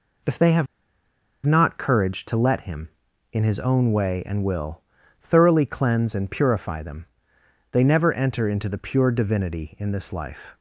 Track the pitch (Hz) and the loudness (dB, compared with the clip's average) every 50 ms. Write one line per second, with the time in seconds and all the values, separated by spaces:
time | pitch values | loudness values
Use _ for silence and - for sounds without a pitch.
0 | _ _ _ _ _ 147 - - 165 170 165 165 147 - _ _ _ _ _ _ | _ _ _ _ _ -8 -2 2 2 4 4 2 0 -2 _ _ _ _ _ _
1 | _ _ _ _ _ _ _ _ - 143 156 165 170 - - - - - 131 110 | _ _ _ _ _ _ _ _ 0 2 4 4 2 2 0 -6 -2 2 2 2
2 | 95 95 95 - - - - 113 117 131 127 - - 92 80 76 80 - _ _ | 2 0 -2 -6 -6 -4 0 0 2 2 0 -2 -4 -8 -8 -8 -10 -12 _ _
3 | _ _ _ _ _ _ - 110 110 110 101 - - 127 131 127 123 117 107 104 | _ _ _ _ _ _ -2 0 0 0 0 0 0 0 2 2 2 2 2 0
4 | 98 92 92 92 - - 98 104 98 98 92 82 76 76 80 _ _ _ _ _ | 0 0 -2 -4 -4 -4 -4 -2 -2 -2 -2 -2 -4 -6 -8 _ _ _ _ _
5 | _ _ _ _ _ - - 165 170 175 165 160 143 - - - 135 120 117 117 | _ _ _ _ _ 2 4 6 6 6 4 2 0 -2 -2 -2 0 0 2 2
6 | 117 113 - 101 98 92 - - 147 131 113 98 - - 80 78 78 80 71 82 | 0 -2 -2 -4 -4 -6 -2 0 0 0 0 0 -2 -8 -8 -8 -10 -10 -12 -12
7 | 82 _ _ _ _ _ _ _ _ _ _ _ _ _ - 123 127 139 156 160 | -14 _ _ _ _ _ _ _ _ _ _ _ _ _ 0 2 4 4 4 4
8 | 165 170 - 117 135 131 - - 113 104 104 101 - 104 98 95 - - - 131 | 2 0 0 0 -2 -2 -2 -2 -2 -2 -2 -2 -2 -4 -6 -6 -8 -2 0 2
9 | 131 127 120 120 113 98 110 101 95 87 82 82 78 76 - _ 104 104 101 95 | 2 2 2 0 0 0 0 0 0 -2 -4 -6 -8 -10 -10 _ -6 -4 -4 -4
10 | - - - 85 76 67 - - - - - _ | -6 -6 -8 -8 -8 -8 -12 -16 -20 -20 -20 _